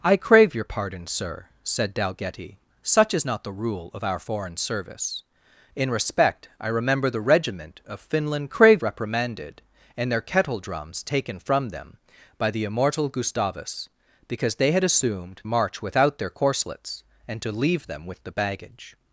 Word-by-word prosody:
"I 195 Hz, +3 st, +6 dB
crave 220 Hz, -, +8 dB
your 110 Hz, -2 st, -3 dB
pardon, 95 Hz, -5 st, -7 dB
sir," -, -, -5 dB, 0.2 s
said 100 Hz, -, -1 dB
Dalgetty, 95 Hz, -3 st, -5 dB, 0.2 s
"such 220 Hz, -1 st, +5 dB
is 175 Hz, -, +1 dB
not 125 Hz, -6 st, -4 dB
the 100 Hz, -, -9 dB
rule 100 Hz, -4 st, -6 dB
of -, -, -11 dB
our 95 Hz, -3 st, -1 dB
foreign 95 Hz, -1 st, -7 dB
service 85 Hz, -, -4 dB, 0.5 s
in 130 Hz, -1 st, -1 dB
respect 115 Hz, -3 st, +2 dB
I 110 Hz, -, -5 dB
remember 135 Hz, +4 st, +1 dB
the 115 Hz, -2 st, -4 dB
regiment 100 Hz, -, +1 dB
of -, -, -12 dB
Finland 150 Hz, -2 st, -3 dB
crave 220 Hz, +7 st, +8 dB
reprimanded, 115 Hz, 0 st, -4 dB, 0.3 s
and 120 Hz, +1 st, -2 dB
their 115 Hz, -1 st, +1 dB
kettle 135 Hz, -, 0 dB
drums 80 Hz, -3 st, -8 dB
taken 135 Hz, -9 st, -3 dB
from 135 Hz, +4 st, 0 dB
them, -, -, -13 dB, 0.4 s
by 110 Hz, -, 0 dB
the 110 Hz, 0 st, -4 dB
immortal 140 Hz, +8 st, 0 dB
Gustavus, 125 Hz, -3 st, -4 dB, 0.4 s
because 115 Hz, -, -2 dB
they 135 Hz, +3 st, +3 dB
had 185 Hz, +2 st, +2 dB
assumed 100 Hz, -, +1 dB
march 115 Hz, +1 st, -1 dB
without 140 Hz, +2 st, +2 dB
their -, -, -5 dB
corslets, 140 Hz, -1 st, -2 dB, 0.2 s
and 110 Hz, +1 st, -8 dB
to 115 Hz, -, -4 dB
leave 145 Hz, +9 st, 0 dB
them 75 Hz, +3 st, -10 dB
with 95 Hz, 0 st, -13 dB
the -, -, -12 dB
baggage. 100 Hz, -2 st, -6 dB
115 Hz, 165 wpm, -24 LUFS, 100-140 Hz, 0.5 s, crave